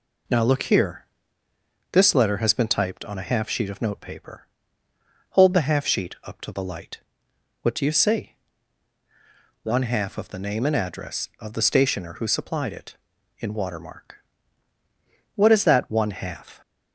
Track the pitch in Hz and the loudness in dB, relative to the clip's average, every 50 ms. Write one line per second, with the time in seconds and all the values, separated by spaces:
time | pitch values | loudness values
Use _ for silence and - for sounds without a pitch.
0 | _ _ _ _ _ _ 123 117 113 120 135 131 - - 220 143 104 87 - - | _ _ _ _ _ _ 0 2 4 2 2 0 2 2 4 4 4 0 -4 -14
1 | _ _ _ _ _ _ _ _ _ _ _ _ _ _ _ _ _ _ - 180 | _ _ _ _ _ _ _ _ _ _ _ _ _ _ _ _ _ _ 2 4
2 | 196 - - 139 113 101 104 98 117 107 - - 117 104 - - 98 92 92 _ | 4 4 4 4 4 4 2 0 0 0 0 0 0 0 0 -2 -2 -2 -4 _
3 | - - 104 101 95 - 123 110 107 - - - 107 98 98 - 123 104 101 - | -10 -10 -8 -8 -2 -2 -2 -2 0 -4 -4 -4 -4 -4 -2 -4 -4 -4 -4 -6
4 | - - 82 80 _ - - - - _ _ _ _ _ _ _ _ _ _ _ | -10 -14 -14 -14 _ -18 -20 -20 -20 _ _ _ _ _ _ _ _ _ _ _
5 | _ _ _ _ _ _ _ - 190 185 180 180 135 139 156 147 - - - - | _ _ _ _ _ _ _ 6 6 8 6 2 2 2 0 0 0 -2 -2 -2
6 | 92 85 - - - - 92 _ - - 98 98 95 92 85 85 87 _ - - | -4 -6 -10 -12 -12 -12 -12 _ -12 -8 -6 -6 -6 -6 -8 -10 -10 _ -16 -18
7 | _ _ _ _ _ _ _ _ _ _ _ _ _ 117 - - 135 147 156 - | _ _ _ _ _ _ _ _ _ _ _ _ _ -2 -2 0 -4 -2 0 0
8 | - 208 226 180 101 _ _ _ _ _ _ _ _ _ _ _ _ _ _ _ | 0 0 0 -2 -4 _ _ _ _ _ _ _ _ _ _ _ _ _ _ _
9 | _ _ _ _ _ _ _ _ _ _ _ _ _ 110 113 131 135 110 123 107 | _ _ _ _ _ _ _ _ _ _ _ _ _ -2 0 0 0 0 -2 -2
10 | 101 98 - - 90 - - 95 95 101 104 110 123 147 156 123 92 90 - - | -2 -4 -6 -8 -8 -8 -8 -8 -6 -4 -4 -2 -2 0 0 0 -2 -4 -6 -10
11 | - 87 - - - _ _ _ 110 107 110 110 - - - 131 135 131 - - | -12 -10 -10 -10 -10 _ _ _ -12 -8 -6 -2 -2 2 4 4 4 4 0 -4
12 | 90 85 82 - 113 110 - - - - 160 151 139 110 90 85 - - - _ | -6 -8 -8 -6 -4 -4 -4 -4 -4 -6 -4 -4 -4 -4 -6 -8 -14 -18 -20 _
13 | _ _ _ _ _ _ _ _ - 98 107 107 98 92 90 82 82 80 82 - | _ _ _ _ _ _ _ _ -6 -4 -2 -2 -4 -4 -4 -8 -10 -12 -14 -16
14 | _ _ - _ _ _ _ _ _ _ _ _ _ _ _ _ _ _ _ _ | _ _ -20 _ _ _ _ _ _ _ _ _ _ _ _ _ _ _ _ _
15 | _ _ _ _ _ _ _ - 196 226 220 208 - 170 139 127 - _ 110 110 | _ _ _ _ _ _ _ 4 6 6 6 6 6 4 4 4 2 _ 0 0
16 | 107 107 95 - 95 90 87 - - - - - _ _ _ _ _ _ | 0 0 -2 -6 -8 -8 -8 -10 -16 -20 -20 -20 _ _ _ _ _ _